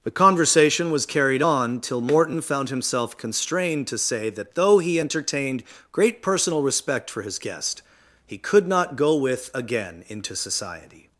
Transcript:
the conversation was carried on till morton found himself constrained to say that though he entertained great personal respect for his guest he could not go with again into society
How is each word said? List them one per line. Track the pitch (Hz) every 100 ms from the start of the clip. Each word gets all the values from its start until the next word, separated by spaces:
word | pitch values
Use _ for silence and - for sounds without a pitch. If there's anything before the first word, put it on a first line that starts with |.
the | -
conversation | - 190 180 156 165 151 151 170
was | 151
carried | - 151 135 131
on | 160 143 120 123
till | - 123
morton | 120 156 160 165
found | - 139 131
himself | 131 - 127 117 -
constrained | 113 - - 180 180 151 127
to | 110
say | - 117 110
that | 104 101 -
though | 190 208
he | 170 165
entertained | 151 160 143 143 135 127 - - _
great | - 220 233
personal | 185 185 - 156
respect | 139 - - 127 -
for | 113
his | 101 -
guest | 107 80 - - _ _ _ _ _
he | 101
could | - 208 185
not | 185 175 135
go | 147 156
with | 131 127 -
again | 131 120 120 95 85 -
into | 107 - 95
society | 101 - 98 82 73 - _